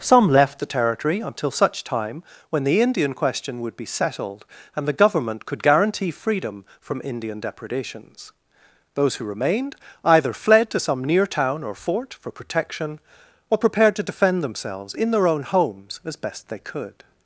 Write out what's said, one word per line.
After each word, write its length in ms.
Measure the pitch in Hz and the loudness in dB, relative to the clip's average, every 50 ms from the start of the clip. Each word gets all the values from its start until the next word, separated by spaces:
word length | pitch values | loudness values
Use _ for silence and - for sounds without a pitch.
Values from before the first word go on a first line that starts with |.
| - | 6
Some 260 | - 254 247 214 170 | 6 6 6 6 6
left 280 | 131 135 143 135 - | 6 6 6 6 2
the 80 | - - | -8 -8
Territory 540 | - - 135 117 117 113 - - 151 175 214 | -4 0 0 2 0 0 0 -2 -2 -2 -2
until 320 | 226 151 117 - - 139 | -6 -8 -8 -4 -6 -4
such 320 | - - 202 - - - - | 2 2 0 0 0 -8 -8
time 400 | - 135 117 107 107 123 160 - - - - _ _ | -4 -4 -4 -4 -4 -8 -12 -16 -18 -20 -20 _ _
when 140 | - 147 135 | -4 -2 0
the 180 | 139 160 208 | 2 2 2
Indian 320 | 233 247 247 202 151 139 131 | 2 2 2 0 -2 -2 -2
question 480 | - 160 135 123 - - - 123 120 | -2 -2 -2 -2 -2 -8 -8 -8 -6
would 160 | 120 113 104 | -8 -8 -8
be 80 | - 113 | -10 -12
settled 600 | - - - 180 156 - - 120 98 98 107 - _ - - - _ _ | -10 -4 -4 -4 -4 -4 -6 -8 -8 -8 -12 -18 _ -20 -20 -20 _ _
and 120 | 151 143 | -4 -2
the 100 | 143 139 | -2 4
Government 480 | - 202 214 - 165 123 113 110 110 - | 4 4 4 4 0 -2 -2 -6 -8 -8
could 160 | - 147 120 | -10 -10 0
guarantee 480 | - 143 143 160 196 220 - - 196 180 | 2 4 4 4 2 0 -2 -4 -4 -4
freedom 560 | - - - 220 214 190 135 110 101 101 95 _ - _ | -6 -4 -4 -4 -4 -2 -4 -6 -8 -10 -16 _ -20 _
from 220 | _ - 135 131 - | _ -8 -8 -8 -6
Indian 360 | 139 120 120 113 110 107 107 | -8 -8 -6 -6 -8 -8 -6
depredations. 920 | 110 107 - - 113 101 117 131 123 - - 110 110 - _ - - - _ _ _ _ _ _ _ _ _ _ _ _ _ | -8 -8 -8 -10 -10 -6 -6 -6 -6 -8 -14 -16 -18 -20 _ -20 -20 -20 _ _ _ _ _ _ _ _ _ _ _ _ _
Those 220 | 139 143 135 - | 0 0 0 0
who 80 | - 120 | -2 -8
remained 500 | 104 101 104 127 151 190 240 269 285 - _ - - - _ - | -8 -4 -2 -2 0 0 -2 -4 -8 -12 _ -20 -20 -20 _ 4
either 300 | 160 165 160 147 127 110 | 6 6 6 4 2 -6
fled 380 | - - 220 214 220 233 220 | -2 4 6 6 6 6 2
to 80 | - - | -2 -4
some 240 | - - 139 131 127 | -2 -2 -2 -2 0
near 240 | 143 165 185 196 | 0 2 2 2
town 360 | - - 160 135 131 139 160 151 | 0 0 -2 -2 -2 -2 -4 -6
or 120 | 110 98 | -8 -8
fort 400 | - - - 170 226 269 _ - | -6 -4 -2 -2 -2 -4 _ -16
for 160 | - - 240 | -12 -12 -14
protection, 680 | - - - _ - 165 - - - - 165 151 151 151 _ _ - - - _ _ _ _ _ | -12 -12 -16 _ -4 -4 -4 -4 -8 -8 -6 -6 -8 -12 _ _ -20 -20 -20 _ _ _ _ _
or 80 | 220 214 | 0 2
prepared 360 | - 220 - 202 220 214 202 | 2 2 4 6 4 4 4
to 60 | - 185 | 2 -6
defend 400 | 170 - - 196 185 185 180 160 | -8 0 2 2 2 4 2 -2
themselves 520 | 123 104 - - 113 98 95 101 101 - | -4 -6 -6 -8 -6 -8 -8 -10 -10 -4
in 160 | - 220 226 | -2 -2 0
their 160 | 226 214 190 | 2 2 2
own 160 | 175 160 147 135 | 2 2 0 -2
homes 560 | - 190 185 170 123 98 98 98 101 - - _ | 0 2 2 2 2 -2 -10 -16 -18 -18 -12 _
as 120 | 165 151 | -10 -10
best 340 | _ - 104 - - - - | _ -8 -8 -8 -10 -12 -12
they 100 | 110 101 | -12 -10
could. 440 | _ - - 151 113 98 101 _ - _ _ _ _ | _ -10 -10 -8 -10 -10 _ _ -20 _ _ _ _